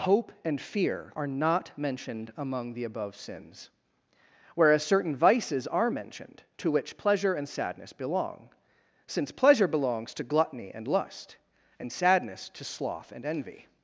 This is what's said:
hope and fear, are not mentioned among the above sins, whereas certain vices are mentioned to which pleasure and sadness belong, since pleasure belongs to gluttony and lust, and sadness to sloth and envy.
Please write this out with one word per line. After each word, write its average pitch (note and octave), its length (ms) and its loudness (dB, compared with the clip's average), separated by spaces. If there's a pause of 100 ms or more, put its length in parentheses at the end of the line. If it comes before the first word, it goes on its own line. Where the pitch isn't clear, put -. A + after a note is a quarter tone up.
hope G3+ 300 2 (140)
and D3+ 160 -2
fear, G2 540 -2
are D3 120 -4
not D#3 480 0
mentioned B2+ 640 -6
among C3 360 -4
the A#2+ 100 -6
above A2 320 -6
sins, E2 540 -14 (840)
whereas D3+ 280 6
certain F#3+ 320 2
vices D#3 520 4
are G#3 220 0
mentioned G#2+ 540 -8 (160)
to E3+ 120 0
which D3 280 0
pleasure G3 360 2
and C#3+ 140 -4
sadness F#2+ 440 -6
belong, B2+ 580 -4 (560)
since - 260 -2
pleasure A#3 360 6
belongs B2+ 460 0
to C#3+ 100 -6
gluttony C3 500 0
and A2 120 -10
lust, - 500 -4 (420)
and B2 140 -10
sadness F3 580 0
to - 140 -16
sloth F#2+ 460 -6
and A#2+ 140 -14
envy. C#3+ 420 -8 (180)